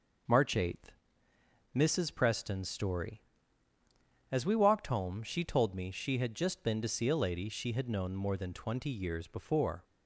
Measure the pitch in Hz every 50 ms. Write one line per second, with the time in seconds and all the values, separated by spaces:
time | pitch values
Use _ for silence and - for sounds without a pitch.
0 | _ _ _ _ _ - 120 131 143 - - 113 90 87 87 - - - - _
1 | _ _ _ _ _ _ _ _ _ _ _ _ _ _ - 123 151 156 - -
2 | 170 151 - - 131 117 110 - - - 98 95 95 - - - 104 95 90 87
3 | 85 - 110 - _ _ _ _ _ _ _ _ _ _ _ _ _ _ _ _
4 | _ _ _ _ _ _ 131 127 120 175 220 226 202 202 214 208 - - 131 104
5 | 92 90 92 107 110 - - 170 170 - - 139 117 101 92 95 90 92 92 -
6 | - - 135 120 127 117 110 - 165 185 - _ _ 117 110 110 110 107 - -
7 | 117 123 156 160 113 90 87 85 95 107 - - - 123 113 127 131 120 110 98
8 | 92 92 95 98 98 101 98 90 95 90 90 - - 110 117 127 - 151 131 101
9 | 95 85 85 82 80 - - 95 - - 156 156 127 85 82 85 - _ _ _
10 | _